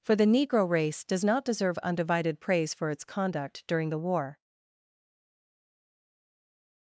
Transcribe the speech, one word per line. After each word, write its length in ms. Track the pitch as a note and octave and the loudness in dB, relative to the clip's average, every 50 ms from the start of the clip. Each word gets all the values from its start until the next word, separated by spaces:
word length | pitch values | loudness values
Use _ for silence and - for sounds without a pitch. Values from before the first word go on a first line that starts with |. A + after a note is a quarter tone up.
| _ | _
For 120 | - A3 | 0 2
the 100 | G3+ G#3+ | 4 6
negro 420 | G#3+ A3+ C4 C#4+ C4+ C4 A3+ F#3+ | 6 6 4 4 2 2 2 2
race 360 | E3+ F3 E3 D#3 D3+ D3+ - - | 2 2 2 2 0 -2 -6 -6
does 200 | - F#3+ F#3 G3 | -4 -2 0 2
not 220 | G3+ A3+ C4+ C#4 | 2 0 0 0
deserve 320 | B3+ A3 - G3 F#3 E3+ - | -2 -2 0 0 0 0 -2
undivided 640 | - F3 F3 F3 E3+ D#3+ F3 E3+ E3 E3 D#3 - | -4 -4 -2 -2 0 0 0 0 0 -2 -4 -4
praise 340 | - - F#3+ E3+ D#3+ D#3 - | -2 0 0 0 0 -2 -4
for 160 | _ E3+ D#3 | _ -4 -4
its 140 | D3 - - | -4 -6 -10
conduct 640 | - - G3+ F#3+ F#3 - D3+ C#3 C#3 _ - _ | -10 -6 -4 -4 -2 -4 -6 -8 -8 _ -16 _
during 220 | - E3+ D#3+ D#3+ D#3 | -2 -2 -2 0 -2
the 80 | D#3 | -4
war. 420 | D#3 E3 F3+ F#3 E3 C#3 C3+ C#3+ _ _ _ _ _ _ _ _ _ _ _ _ _ _ _ _ _ _ _ _ _ _ _ _ _ _ _ _ _ _ _ _ _ _ _ _ _ _ _ _ _ _ _ _ _ _ _ _ _ | -4 -2 -2 -2 -2 -2 -4 -10 _ _ _ _ _ _ _ _ _ _ _ _ _ _ _ _ _ _ _ _ _ _ _ _ _ _ _ _ _ _ _ _ _ _ _ _ _ _ _ _ _ _ _ _ _ _ _ _ _